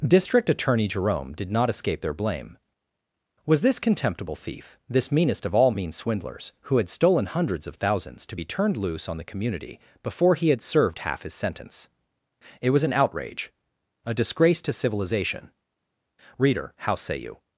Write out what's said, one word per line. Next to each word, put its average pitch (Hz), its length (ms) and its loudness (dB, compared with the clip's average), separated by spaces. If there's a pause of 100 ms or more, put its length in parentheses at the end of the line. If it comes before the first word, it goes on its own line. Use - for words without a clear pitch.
District 185 440 4
Attorney 117 380 2
Jerome 90 460 -2
did 92 180 -6
not 117 180 2
escape 90 320 -2
their 78 140 -2
blame. 78 440 -6 (880)
Was 151 140 4
this 233 200 2
contemptible 92 560 0
thief, - 520 -12
this 123 240 2
meanest 147 320 2
of 92 100 -4
all 123 180 4
mean 95 200 -4
swindlers, 90 720 -6
who 135 160 0
had 101 100 2
stolen 165 380 2
hundreds 104 420 -2
of 73 80 -12
thousands 98 520 -2
to 90 100 -10
be 82 100 -6
turned 196 320 -2
loose 87 320 -4
on 82 80 -6
the 80 80 -10
community 98 560 -6 (220)
before 175 320 4
he 165 160 2
had 123 100 4
served 113 380 2
half - 240 -6
his 80 100 -6
sentence? - 560 -4 (720)
It 127 100 2
was 139 120 4
an 151 100 0
outrage! 87 580 -2 (540)
A 117 80 -4
disgrace 165 500 4
to 135 100 -2
civilization! 104 760 -2 (880)
Reader, 123 400 2
how 101 180 -2
say 76 220 -4
you? 58 220 -12 (180)